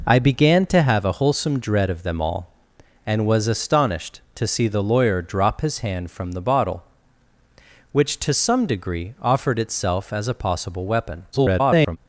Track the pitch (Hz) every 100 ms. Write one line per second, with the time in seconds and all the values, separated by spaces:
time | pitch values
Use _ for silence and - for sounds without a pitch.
0 | - 123 127 123 147 175 190 180 135 107
1 | 95 - 139 143 156 139 110 104 95 85
2 | 90 82 80 87 85 _ _ _ _ _
3 | - 107 107 110 107 110 - 151 135 82
4 | - - _ - 147 - 113 104 101 123
5 | 120 92 85 98 101 - 156 - 107 90
6 | 87 - 90 90 98 135 98 85 - _
7 | _ _ _ _ _ - - - _ 139
8 | 143 - - 139 - 254 208 101 92 85
9 | 87 - 120 135 - 113 110 - 95 90
10 | - 104 107 113 98 90 - 90 92 113
11 | - 82 - 135 131 92 135 165 143 82